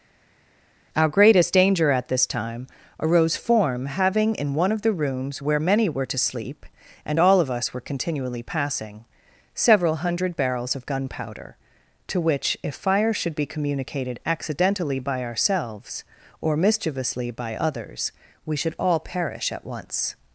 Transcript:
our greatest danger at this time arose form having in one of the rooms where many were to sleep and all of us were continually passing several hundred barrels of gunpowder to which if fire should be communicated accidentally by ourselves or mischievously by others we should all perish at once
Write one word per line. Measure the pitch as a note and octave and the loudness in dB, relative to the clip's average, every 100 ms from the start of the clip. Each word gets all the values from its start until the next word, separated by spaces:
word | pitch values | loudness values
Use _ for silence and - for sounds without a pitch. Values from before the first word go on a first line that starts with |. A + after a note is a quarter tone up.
| _ _ _ _ _ _ _ _ _ | _ _ _ _ _ _ _ _ _
our | - D#3 | 0 2
greatest | G3 G#3 G3 D#3+ | 6 8 8 6
danger | F#3+ F#3+ F3+ D#3 | 4 4 4 4
at | C3 - | 2 0
this | B2+ - | 0 0
time | B2 A2+ A#2 B2+ - - - | -2 -4 -6 -10 -16 -20 -4
arose | D#3+ E3+ E3 - | 2 4 4 0
form | - A#3 D3+ B2 C3+ | 2 2 4 0 -4
having | C#3+ F#3 G3+ G#3+ | 0 2 2 0
in | - C#3+ | 0 -2
one | C#3+ F#3 | 2 2
of | G#3+ | 2
the | A3+ | 0
rooms | F#3 D3 B2+ C3+ C#3 | 0 -2 -2 -4 -4
where | C#3 D3 | 0 0
many | D#3+ G#3+ G#3 | 2 2 2
were | C3+ C3 | 0 -2
to | - | -2
sleep | - B2+ A2 - - _ - - | -2 -4 -6 -10 -16 _ -20 -12
and | - D3+ | -2 4
all | F#3 G3 | 6 6
of | C#3 | 2
us | B2 - | -2 -4
were | B2+ | -6
continually | - C#3 - D3+ B2+ A#2+ | -6 -6 -4 -2 -4 -6
passing | A#2+ E3 C#3+ - G#2+ G#2 - _ _ _ _ | -6 -4 -2 -4 -8 -12 -20 _ _ _ _
several | - - G#3 E3+ D#3 | 0 4 6 4 0
hundred | F3 F3 F3+ E3 | -2 0 -2 -2
barrels | C3 B2+ B2 C#3 | -2 -2 -4 -6
of | - | -4
gunpowder | C3+ C3+ - A2 A2 - - _ _ _ _ - | -4 -4 -6 -10 -10 -14 -18 _ _ _ _ -4
to | F#3 | 0
which | E3 C#3 - - | 0 0 -2 -4
if | D#3 - | -6 -4
fire | F#3+ G3 A3 | 0 2 2
should | G#3+ F3 | 0 -4
be | D3+ C#3+ | -2 -4
communicated | D#3 D3 C#3 B2+ C#3+ B2+ B2 | -2 -2 -2 -4 -4 -4 -6
accidentally | - E3 - C#3+ F#3 G3+ D#3 C3+ | -4 -4 -4 0 0 2 -2 -2
by | C3 B2+ | -2 -4
ourselves | A#2+ A2+ - F#3+ A#2+ G#2+ - - - - - _ | -4 -2 0 0 -2 -8 -10 -12 -12 -20 -20 _
or | D#3 D3+ | -2 2
mischievously | F#3+ G#3+ E3 C3+ B2+ B2+ A#2+ | 2 2 -2 -2 -4 -4 -6
by | A#2 A#2 A2+ | -6 -6 -2
others | D#3 C3+ F2+ - - _ - _ - | -2 -2 -10 -8 -8 _ -20 _ -6
we | D3+ | -2
should | E3 - | -2 0
all | F#3 D#3+ | 0 0
perish | - F3+ D#3 F2+ - | 0 -4 -4 -4 -6
at | - - | -6 -8
once | A#2 - - - - _ | -10 -6 -4 -4 -6 _